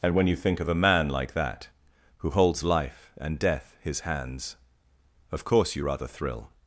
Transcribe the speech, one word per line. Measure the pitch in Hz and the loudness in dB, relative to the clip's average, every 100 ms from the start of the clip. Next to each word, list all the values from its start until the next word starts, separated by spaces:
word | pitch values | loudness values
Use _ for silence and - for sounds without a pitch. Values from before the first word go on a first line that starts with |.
And | 90 | 2
when | 90 92 | 4 4
you | |
think | 87 98 90 | 2 0 0
of | 82 | 0
a | |
man | 85 98 90 73 | 2 4 4 2
like | 67 65 | -2 -4
that, | 82 67 50 - _ _ _ _ _ | -4 -4 -6 -18 _ _ _ _ _
who | 80 | -2
holds | 98 90 82 | 4 4 4
life | 85 82 69 - - - | 0 0 0 -10 -20 -10
and | 73 76 | -6 0
death | 92 76 - _ | 0 0 -6 _
his | 80 71 | -6 -6
hands, | 85 76 64 65 - - _ _ _ _ _ _ _ | -4 -6 -6 -10 -12 -14 _ _ _ _ _ _ _
of | 80 | -10
course | - 117 92 | 2 2 2
you | 71 | -2
rather | 71 69 64 | -4 -4 -8
thrill. | - 71 57 53 _ | -6 -6 -6 -14 _